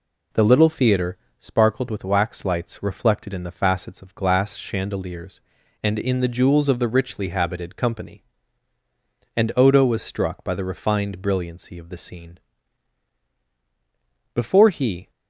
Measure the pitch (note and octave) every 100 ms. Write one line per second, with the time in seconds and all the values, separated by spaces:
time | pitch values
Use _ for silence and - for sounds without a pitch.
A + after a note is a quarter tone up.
0 | _ _ _ - G#2+ B2+ D#3+ - A#2+ F#2+
1 | F2+ - _ _ - - A2 - A#2 G#2+
2 | F#2+ G2+ G#2+ - G2 F2 - - G2+ -
3 | A2+ G#2 - F#2 F2 - F#2+ F#2+ - -
4 | F#2+ - F#2 F#2 G#2 - - G2 G2 G2
5 | F#2 E2+ F#2 - _ _ _ _ G#2+ G#2+
6 | B2+ B2+ B2+ A#2+ C3 D3 C#3+ B2 A#2+ B2
7 | - - F#2+ F#2 F2 F2 F2 - A#2+ A#2
8 | F2 - _ _ _ _ _ _ _ _
9 | _ _ _ - A2+ B2 C3+ C3+ C3 A2+
10 | - - F2 - - F#2 F#2 F#2 - G#2
11 | G2+ F#2+ G2 F#2+ E2+ E2+ - E2+ E2+ F2
12 | - F2 E2+ F2 _ _ _ _ _ _
13 | _ _ _ _ _ _ _ _ _ _
14 | _ _ _ - A#2 F#3+ G#3+ - B2+ F2
15 | - _